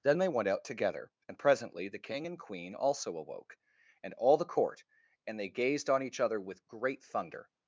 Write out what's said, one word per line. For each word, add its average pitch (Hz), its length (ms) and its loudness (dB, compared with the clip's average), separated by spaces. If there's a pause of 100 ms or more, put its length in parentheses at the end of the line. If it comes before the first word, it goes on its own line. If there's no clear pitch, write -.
Then 143 140 6
they 185 120 4
went 113 180 2
out 95 160 2
together, 98 480 -2 (160)
and 95 100 -12
presently 117 500 2
the 101 120 -10
king 143 280 -6
and 175 140 -8
queen 90 340 -10
also 113 440 0
awoke, 71 400 -10 (440)
and 95 140 -10
all 135 220 6
the 170 80 -2
court, - 400 -2 (420)
and 110 120 -8
they 98 100 -4
gazed 131 400 0
on 135 140 2
each 127 160 -8
other 110 200 2
with 92 280 -10
great 127 360 -4
thunder. - 460 -8 (200)